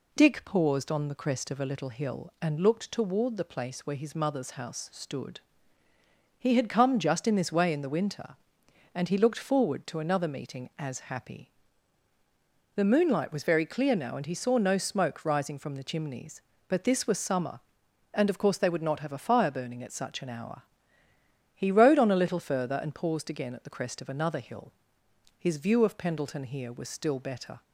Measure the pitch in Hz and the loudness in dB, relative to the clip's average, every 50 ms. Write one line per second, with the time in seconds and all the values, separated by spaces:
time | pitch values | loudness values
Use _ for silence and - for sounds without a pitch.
0 | _ _ _ - 294 294 - - - - - 190 160 147 139 139 - - 160 147 | _ _ _ 6 6 6 6 2 -12 -2 2 2 4 4 2 0 0 -2 -2 -2
1 | 147 143 143 - - 156 131 - - - 139 135 139 131 139 - 135 131 110 120 | -2 -4 -6 -4 -2 -2 -2 -2 -4 -8 -6 -6 -4 -6 -4 -6 -8 -10 -8 -6
2 | 143 127 120 131 - - _ _ - 160 151 151 180 214 226 - - - - - | -6 -6 -6 -8 -12 -16 _ _ -4 -2 -2 4 4 4 4 2 -6 -6 -2 -2
3 | 226 185 185 208 240 254 226 202 170 _ - - 123 127 135 - - - 143 131 | -2 0 0 0 0 -2 -2 -6 -8 _ -6 -8 -8 -6 -8 -10 -8 -8 -6 -6
4 | 156 143 - 160 156 151 143 135 127 - - - 123 117 - - - - - - | -8 -8 -4 -2 -2 -2 -2 -4 -10 -10 -10 -10 -10 -10 -10 -12 -12 -12 -14 -18
5 | - _ - 135 - - 120 - _ _ _ _ _ _ _ _ _ _ _ _ | -12 _ -8 -8 -8 -8 -14 -16 _ _ _ _ _ _ _ _ _ _ _ _
6 | _ _ _ _ _ _ _ _ - 254 240 240 247 208 - 208 247 262 269 220 | _ _ _ _ _ _ _ _ 0 4 4 4 2 4 6 6 6 6 6 2
7 | 160 151 160 160 - 226 214 196 170 - 165 165 175 175 156 143 143 135 143 165 | 2 2 0 2 2 2 2 2 0 2 2 2 2 2 0 -2 -4 -2 -2 0
8 | 202 202 - - - - 127 _ _ _ _ _ _ _ _ _ _ _ _ 180 | -2 -2 -4 -8 -14 -16 -18 _ _ _ _ _ _ _ _ _ _ _ _ -4
9 | 180 170 196 196 214 233 220 - - - 269 277 240 165 127 - - - - 160 | 0 0 4 4 4 4 4 0 -2 2 4 4 4 4 0 -4 -6 -8 -6 -4
10 | 156 160 190 185 175 160 139 131 - - - 127 127 - _ - 151 135 127 - | 0 0 0 0 0 -2 -4 -6 -10 -10 -10 -12 -12 -12 _ -8 -8 -8 -8 -8
11 | - - 131 120 _ - - - - _ _ _ _ _ _ _ _ _ _ _ | -10 -8 -8 -8 _ -10 -16 -16 -18 _ _ _ _ _ _ _ _ _ _ _
12 | _ _ _ _ _ _ _ _ _ _ _ _ _ _ _ - 202 196 233 311 | _ _ _ _ _ _ _ _ _ _ _ _ _ _ _ 0 4 4 6 4
13 | 359 330 233 160 - - 156 147 - - 165 160 160 - - - 269 285 247 180 | 4 4 2 0 0 -2 -6 -4 0 2 2 2 2 0 -2 0 2 2 2 0
14 | 131 120 131 135 147 147 175 - - 247 254 247 202 185 196 190 - - - 202 | -2 -4 -6 -6 -6 -6 -8 -4 0 0 2 2 4 2 2 2 -2 -2 0 0
15 | 180 147 - - - 156 147 147 139 - 147 139 - 151 139 135 135 - - 160 | 0 0 0 -4 -2 0 0 0 0 -4 -8 -8 -8 -8 -8 -8 -8 -6 -6 -4
16 | 156 147 127 - - 156 - - _ _ _ _ _ _ 190 180 - 240 254 254 | -4 -6 -8 -10 -12 -14 -18 -20 _ _ _ _ _ _ -4 0 2 2 2 2
17 | - - 202 - - - 196 180 170 135 - - _ _ _ _ _ _ _ _ | 2 0 -2 -2 0 0 0 0 0 -2 -8 -12 _ _ _ _ _ _ _ _
18 | _ _ - - 208 202 185 - - 202 185 - - 185 170 160 160 156 151 - | _ _ 0 2 2 2 2 2 2 2 2 4 0 0 0 0 -2 -2 -2 -2
19 | 151 147 139 139 - - 240 247 202 147 135 135 127 120 120 123 123 - - - | -4 -10 -10 -8 0 2 4 4 4 2 0 -4 -6 -6 -8 -10 -12 -10 -8 -8
20 | 135 - - - 139 131 120 117 113 - - - _ _ _ _ _ _ _ _ | -8 -8 -8 -10 -10 -8 -10 -10 -10 -12 -14 -14 _ _ _ _ _ _ _ _
21 | _ _ _ _ _ _ _ _ _ _ _ _ 196 190 190 214 226 269 311 294 | _ _ _ _ _ _ _ _ _ _ _ _ -2 4 8 8 8 10 10 8
22 | 240 208 196 180 180 170 185 170 - - 143 131 127 123 139 143 - 156 139 - | 6 4 4 4 2 2 0 -6 -4 -2 -2 -2 -2 -2 -4 -4 -4 -6 -6 -4
23 | - 165 160 151 - - 156 156 139 123 123 - _ - - - 127 123 - - | -4 -2 -2 -2 -4 -8 -8 -8 -8 -8 -10 -12 _ -16 -8 -8 -8 -8 -8 -12
24 | 135 - 135 143 160 165 156 143 123 - - 101 - - _ _ _ _ _ _ | -10 -8 -6 -4 -2 -2 -4 -6 -8 -10 -14 -14 -14 -18 _ _ _ _ _ _
25 | _ _ _ _ _ _ _ _ - 175 160 147 139 190 226 240 226 202 - - | _ _ _ _ _ _ _ _ -4 -2 -2 -2 0 2 4 4 4 2 2 -2
26 | - 175 165 151 147 139 - 147 135 110 135 139 123 120 120 131 127 - - - | -4 -4 -2 -2 -4 -6 -6 -8 -8 -8 -8 -8 -8 -8 -10 -10 -10 -12 -10 -4
27 | - 156 139 131 127 135 131 113 - - 117 120 _ _ | -2 -2 -2 -2 -4 -8 -10 -10 -12 -14 -16 -18 _ _